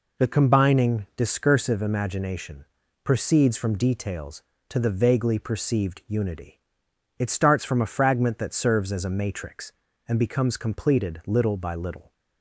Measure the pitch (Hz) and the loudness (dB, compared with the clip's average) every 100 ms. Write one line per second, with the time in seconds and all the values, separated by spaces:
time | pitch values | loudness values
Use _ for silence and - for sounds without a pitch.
0 | _ _ 127 147 135 135 139 135 120 117 | _ _ 0 4 4 6 6 4 2 0
1 | 101 - 117 - 147 139 - 104 107 107 | -6 -4 -2 0 2 2 2 -2 0 -2
2 | 101 95 95 92 - 71 - _ _ _ | -2 -4 -4 -6 -10 -16 -20 _ _ _
3 | - 127 - 160 135 113 113 101 123 123 | 0 0 4 4 4 2 -2 0 0 -2
4 | - 87 73 - _ _ _ 131 113 95 | -6 -8 -10 -14 _ _ _ -2 -2 2
5 | 120 127 117 110 - 113 - 113 98 - | 2 4 2 -2 -4 -6 -2 -2 -2 -6
6 | _ 107 98 80 - _ _ _ _ _ | _ -4 -2 -6 -14 _ _ _ _ _
7 | _ _ 127 - 151 147 - 123 110 - | _ _ -4 2 4 4 2 0 0 2
8 | 135 123 123 107 98 - 123 110 95 98 | 2 2 0 -2 -6 -2 2 2 0 -4
9 | 92 95 101 - - - - _ _ _ | -2 -2 -4 -6 -14 -14 -18 _ _ _
10 | - 117 113 - 131 - 113 104 151 135 | -4 0 0 0 -2 -2 -6 -2 0 0
11 | 92 80 - 110 113 98 87 85 87 - | 0 -8 -2 0 0 -2 -6 -6 -8 -10
12 | _ _ _ _ | _ _ _ _